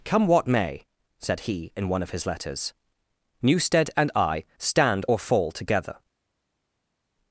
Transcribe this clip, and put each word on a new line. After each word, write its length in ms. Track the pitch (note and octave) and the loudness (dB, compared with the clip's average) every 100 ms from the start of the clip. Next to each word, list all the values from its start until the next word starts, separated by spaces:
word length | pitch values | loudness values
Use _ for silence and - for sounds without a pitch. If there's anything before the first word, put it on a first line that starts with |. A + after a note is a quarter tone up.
"Come 240 | - G#3+ G3+ | 0 2 4
what 200 | E3+ - | 2 4
may," 380 | A#2+ E2+ C#2 _ _ _ _ | 0 0 -6 _ _ _ _
said 220 | - F2+ | -4 -4
he 300 | - F2+ E2 - | -2 -6 -6 -6
in 100 | F#2+ | -2
one 140 | F#2 | -2
of 80 | F2 | -2
his 160 | F2+ | -6
letters, 480 | F#2+ D#2+ D2+ C#2 - _ _ _ _ _ _ _ | -6 -6 -8 -8 -10 _ _ _ _ _ _ _
"Newstead 480 | B2 E3+ - E3 D#3 | 2 2 2 2 2
and 160 | - D3 | 0 0
I 300 | - E2+ D#2 - _ | 0 0 -2 -8 _
stand 480 | - - C#3 G2 - | -2 2 2 2 0
or 120 | A2 | -2
fall 340 | - A#2 D#2+ | 2 0 0
together. 480 | - F2+ G2+ - - _ _ _ _ _ _ _ _ _ _ _ _ _ | -6 -2 -2 -2 -16 _ _ _ _ _ _ _ _ _ _ _ _ _